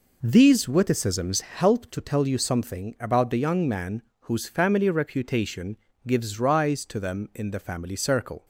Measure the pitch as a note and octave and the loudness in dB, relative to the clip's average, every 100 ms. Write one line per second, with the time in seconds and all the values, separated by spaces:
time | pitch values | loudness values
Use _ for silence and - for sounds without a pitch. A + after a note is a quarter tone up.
0 | _ _ A#2+ E3+ C#4 B3+ - C#3 - - | _ _ 4 8 8 6 2 0 2 0
1 | G2+ F2+ F2+ F#2+ - - F#3 A#3 - - | 0 -2 -2 -4 -6 0 2 2 -2 -12
2 | - C#3+ C3+ C3 - B2 A2+ F#2 G2+ - | -4 -2 0 -2 0 -2 -2 -8 -10 -10
3 | A#2 A#2+ B2 A#2+ D3 F3+ D#3+ G2 F2 A2 | 0 0 2 0 0 0 0 -2 -4 -8
4 | _ _ - A#2 - - F#3 G3+ G3 D#3+ | _ _ -4 -4 -4 0 2 2 2 0
5 | D3 C3+ B2+ B2 G2+ - F2+ A2 _ _ | -2 -4 -2 -2 -2 -6 -10 -12 _ _
6 | A#2+ B2 A2+ G#2 B2+ D#3 D3+ C#3+ - G#2+ | -2 -2 -2 -2 0 2 0 -2 -6 -6
7 | F#2+ F#2+ G#2 - G#2 G2 - F2 F2 G2 | -4 -6 -8 -8 -6 -6 -8 -8 -8 -6
8 | - C3 - E2 | -2 -2 -2 -14